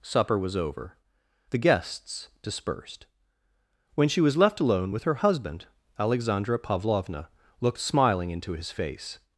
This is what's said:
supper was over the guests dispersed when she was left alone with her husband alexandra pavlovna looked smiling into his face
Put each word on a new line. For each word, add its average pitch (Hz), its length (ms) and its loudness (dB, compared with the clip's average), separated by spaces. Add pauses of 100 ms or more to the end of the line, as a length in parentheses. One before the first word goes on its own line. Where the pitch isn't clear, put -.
supper 113 360 2
was 92 180 -2
over 80 420 -6 (540)
the 127 60 -2
guests - 720 0 (120)
dispersed - 640 -8 (920)
when 147 120 4
she 160 140 2
was 143 160 4
left 208 220 4
alone 95 340 2
with 110 120 -6
her 156 120 0
husband 127 500 -2 (320)
alexandra 113 600 0
pavlovna 95 720 -2 (320)
looked 120 200 0
smiling 101 500 2
into 85 220 -6
his 82 180 -8
face - 480 -8 (180)